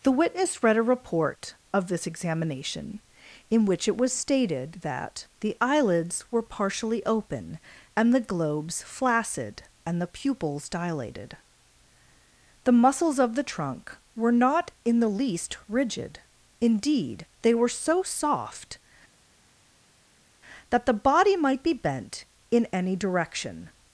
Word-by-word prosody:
The 270 - +5
witness 345 +4 +1
read 220 -1 +6
a 230 - +4
report 230 -10 -1 0.2
of 195 -2 +1
this 175 -2 -3
examination, 160 +4 -5 0.5
in 225 -1 +5
which 185 -1 0
it 210 - +1
was 255 +1 +2
stated 245 - -1
that - - -7
the 215 -2 -2
eyelids 215 - +2
were 230 -1 +1
partially 220 0 -3
open, 215 -6 -3 0.4
and 225 +3 +5
the 265 - +5
globes 165 - -3
flaccid, 230 - -1 0.2
and 170 +1 -2
the 175 - -3
pupils 170 - -4
dilated. 175 -2 -7 1.3
The 250 - +4
muscles 270 +5 +5
of 245 -3 +3
the 290 - 0
trunk 145 - -7 0.2
were 230 +1 +2
not 260 +8 +4
in 235 0 +3
the 230 - +4
least 205 -4 -3
rigid; 240 0 -3 0.4
indeed, 235 - +1 0.2
they 230 0 +6
were 240 +1 +3
so 320 +8 0
soft, 300 -5 -3 1.9
that 245 0 +2
the 260 - +4
body 325 - +5
might 275 -5 +1
be 335 - +4
bent 140 - -6 0.2
in 235 0 +4
any 185 0 -2
direction. 170 - -3
225 Hz, 130 wpm, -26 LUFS, 175-255 Hz, 1.9 s, read